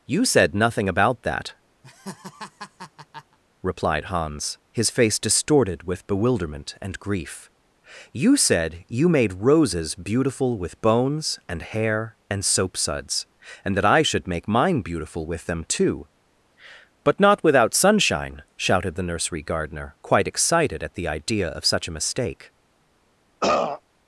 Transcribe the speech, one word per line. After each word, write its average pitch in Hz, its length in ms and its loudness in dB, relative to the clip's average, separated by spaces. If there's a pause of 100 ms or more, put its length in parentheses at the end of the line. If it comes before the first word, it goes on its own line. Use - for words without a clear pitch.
"You 185 200 0
said 95 300 4
nothing 110 340 2
about 101 340 2
that," - 300 -6 (2000)
replied 87 420 -2
Hans, 78 540 -6 (120)
his 113 200 -2
face 113 280 2
distorted 107 680 0
with 90 220 -6
bewilderment 95 760 -2
and 95 180 -10
grief. 98 500 -6 (640)
"You 214 240 4
said 85 500 0
you 135 220 2
made 123 240 2
roses 98 600 2
beautiful 123 640 -2
with 87 240 -8
bones, 131 560 0 (100)
and 80 140 -6
hair, 110 540 -4 (120)
and 98 160 -4
soap - 320 0
suds, - 480 -6 (400)
and 98 100 -2
that 92 100 2
I 135 180 6
should 104 240 -2
make 85 200 -4
mine 131 360 2
beautiful 82 420 -8
with 82 220 -6
them 82 180 -6
too." 104 420 -2 (960)
"But - 160 2
not 202 240 6
without 131 300 6
sunshine," 78 680 2 (120)
shouted 90 400 0
the 90 140 -4
nursery 82 320 -6
gardener, 78 640 -8
quite 104 240 2
excited 110 560 0
at 78 100 -10
the 85 140 -6
idea 82 420 -2
of 71 160 -10
such - 240 -2
a 80 80 -8
mistake. - 540 -6 (1600)